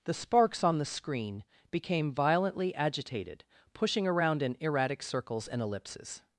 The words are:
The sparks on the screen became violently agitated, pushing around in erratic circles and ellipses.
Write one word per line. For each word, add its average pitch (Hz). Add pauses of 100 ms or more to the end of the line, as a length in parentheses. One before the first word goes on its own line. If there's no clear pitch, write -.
The 170
sparks -
on 165
the 147
screen 107 (260)
became 160
violently 175
agitated, 131 (300)
pushing 208
around 160
in 127
erratic 139
circles 117
and 123
ellipses. - (160)